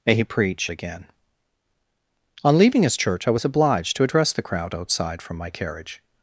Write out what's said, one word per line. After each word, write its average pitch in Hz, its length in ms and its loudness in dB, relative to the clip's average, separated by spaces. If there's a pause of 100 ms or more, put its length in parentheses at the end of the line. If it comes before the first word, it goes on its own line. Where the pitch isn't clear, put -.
May 113 100 6
he 113 80 0
preach 95 480 -4
again!" 85 380 -12 (1400)
On 151 120 6
leaving 226 260 6
his 120 120 2
church 90 320 -2
I 117 80 4
was 117 100 0
obliged 139 520 0
to 135 80 2
address 156 280 2
the - 140 -4
crowd 87 300 -4
outside 85 460 -4
from 85 160 -10
my 85 120 -8
carriage. 80 540 -10 (200)